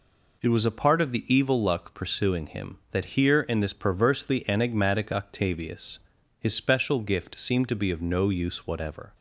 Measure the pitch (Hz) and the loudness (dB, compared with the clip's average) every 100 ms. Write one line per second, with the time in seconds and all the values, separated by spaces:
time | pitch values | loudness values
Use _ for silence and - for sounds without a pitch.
0 | _ _ _ _ 123 117 113 - 147 165 | _ _ _ _ 0 2 2 2 2 2
1 | 147 120 - 131 135 127 101 87 - - | 2 -2 2 2 4 2 2 0 -4 -10
2 | - - 98 90 73 - 95 - _ 98 | -6 0 0 0 -4 -10 -10 -14 _ -4
3 | 90 - 135 147 131 113 101 - 104 90 | -2 2 4 4 2 0 0 0 -2 4
4 | 120 139 - 131 - 101 120 110 98 98 | 2 2 -2 -2 0 0 0 2 2 2
5 | 101 104 - - 98 82 80 - - - | -2 -4 -6 -2 -2 -2 -6 -8 -8 -10
6 | _ _ _ _ 113 - - 131 - 139 | _ _ _ _ -2 0 0 0 0 -2
7 | 101 92 - - - 123 127 107 98 82 | 0 -2 -2 -10 -2 0 0 0 -2 0
8 | 85 90 98 92 87 - - 82 78 - | 0 2 2 0 -2 -4 -6 -6 -6 -8
9 | - _ | -18 _